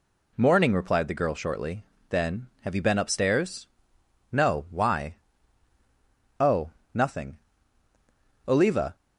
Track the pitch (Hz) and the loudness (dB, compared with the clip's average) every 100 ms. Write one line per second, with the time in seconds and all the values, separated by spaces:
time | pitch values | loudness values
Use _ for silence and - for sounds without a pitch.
0 | _ _ _ - 127 180 156 92 85 87 | _ _ _ 2 4 4 4 0 2 0
1 | 80 85 85 76 85 55 73 101 - _ | 0 -2 -2 -2 -6 -6 -6 -8 -14 _
2 | _ 90 82 101 127 _ 101 92 104 101 | _ -2 -2 -4 -10 _ -6 -2 0 0
3 | 92 - 95 113 180 - - _ _ _ | -2 0 2 2 -2 -10 -18 _ _ _
4 | _ _ _ 127 147 78 82 87 113 82 | _ _ _ 0 0 0 -6 -2 0 0
5 | 76 - _ _ _ _ _ _ _ _ | -6 -14 _ _ _ _ _ _ _ _
6 | _ _ _ _ 143 98 78 _ _ 110 | _ _ _ _ 2 2 -2 _ _ -2
7 | 131 - 69 - _ _ _ _ _ _ | -2 -4 -12 -16 _ _ _ _ _ _
8 | _ _ _ _ - 135 208 135 69 - | _ _ _ _ 0 4 4 2 -4 -8
9 | _ | _